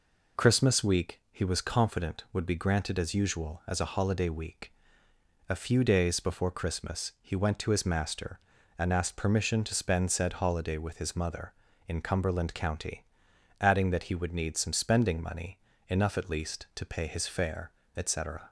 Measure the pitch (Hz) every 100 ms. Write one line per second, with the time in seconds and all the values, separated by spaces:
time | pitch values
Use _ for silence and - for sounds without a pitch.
0 | _ _ _ - 120 - 131 - 104 90
1 | 90 - _ - 95 90 - 123 113 -
2 | 82 - - 95 85 85 98 101 - 92
3 | 82 98 98 85 78 78 - 92 85 -
4 | 95 92 87 78 80 - - _ _ _
5 | _ _ _ _ - 92 - 123 117 95
6 | 87 - 92 - 90 - 87 - - 82
7 | - _ - 95 104 101 - 104 92 82
8 | 76 - - - _ _ _ - 90 90
9 | 90 - 101 107 - 113 107 - - 90
10 | 90 - 90 - 92 85 80 78 80 -
11 | 82 90 85 80 - _ _ _ - 85
12 | - 95 92 90 85 - 82 78 - -
13 | _ _ _ _ _ _ 101 98 95 87
14 | - 90 85 85 80 - - - - 117
15 | 107 82 82 80 87 - _ _ _ 92
16 | 101 - - 78 80 - - - - -
17 | 80 - - - 82 76 82 _ _ -
18 | 90 - 78 78 -